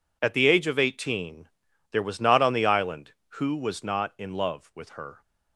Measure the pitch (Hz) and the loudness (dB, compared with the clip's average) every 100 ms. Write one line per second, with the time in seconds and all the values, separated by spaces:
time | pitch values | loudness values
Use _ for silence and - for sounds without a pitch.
0 | _ _ 120 131 135 180 156 139 131 - | _ _ -2 4 4 4 2 0 -2 -2
1 | 139 110 85 78 82 _ _ _ _ 107 | -6 -6 -6 -12 -20 _ _ _ _ -4
2 | 101 92 117 127 131 120 107 104 92 78 | -4 0 4 6 4 2 2 2 0 -8
3 | 71 _ _ - 139 151 120 95 104 101 | -14 _ _ -6 -4 -2 -6 -6 -6 -4
4 | 101 - 98 95 95 73 _ - - - | -4 -8 -10 -4 -4 -4 _ -18 -16 -14
5 | 73 73 _ _ _ | -14 -16 _ _ _